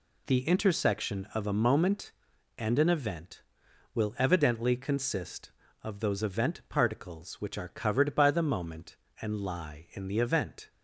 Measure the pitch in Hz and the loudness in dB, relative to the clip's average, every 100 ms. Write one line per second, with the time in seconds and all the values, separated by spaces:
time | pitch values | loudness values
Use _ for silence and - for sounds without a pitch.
0 | _ _ - 127 127 185 196 165 123 101 | _ _ 0 2 4 4 4 2 0 0
1 | - 98 95 110 104 101 117 143 180 202 | -2 -4 -4 -4 0 2 4 4 4 0
2 | - _ _ _ _ - 110 120 160 165 | -4 _ _ _ _ -6 0 2 4 2
3 | 117 82 85 - _ _ _ _ _ 117 | -2 -6 -12 -20 _ _ _ _ _ 0
4 | 107 - 131 170 139 113 120 123 - 139 | 0 2 2 4 4 2 0 0 0 -2
5 | - 98 87 - - _ _ _ 110 101 | -2 -4 -6 -12 -16 _ _ _ -10 -2
6 | 107 98 104 95 127 - _ 147 117 107 | -2 0 -2 0 0 -2 _ 0 2 0
7 | 92 82 78 - 104 101 90 - 110 104 | -10 -12 -14 -8 -6 -6 -8 -2 0 2
8 | 139 139 143 151 160 104 85 80 - - | 2 4 2 2 0 -2 -4 -8 -14 -20
9 | _ - 107 107 98 87 78 76 80 - | _ -10 -6 -2 -4 -4 -8 -12 -12 -8
10 | 95 104 120 156 90 - - _ | -2 0 2 0 0 -8 -20 _